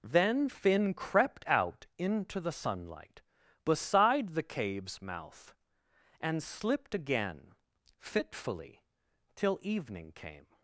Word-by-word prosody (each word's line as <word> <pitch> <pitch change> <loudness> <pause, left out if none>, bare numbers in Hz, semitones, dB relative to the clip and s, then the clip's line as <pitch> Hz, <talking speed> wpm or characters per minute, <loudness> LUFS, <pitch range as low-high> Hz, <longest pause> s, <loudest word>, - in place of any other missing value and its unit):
Then 225 - +4
Finn 195 -3 +3
crept 200 +8 +2
out - - +2
into 195 +2 -1
the 170 -2 -3
sunlight 85 - -7 0.4
beside 205 - +5
the 160 0 -1
cave's 100 -7 -5
mouth, 90 -4 -11 0.7
and 160 0 -1
slipped 265 - -3
again, 115 - -2 0.4
fitfully, - - -5 0.5
till 195 -2 +1
evening 120 - -5
came. 75 -3 -15
165 Hz, 100 wpm, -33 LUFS, -, 0.7 s, beside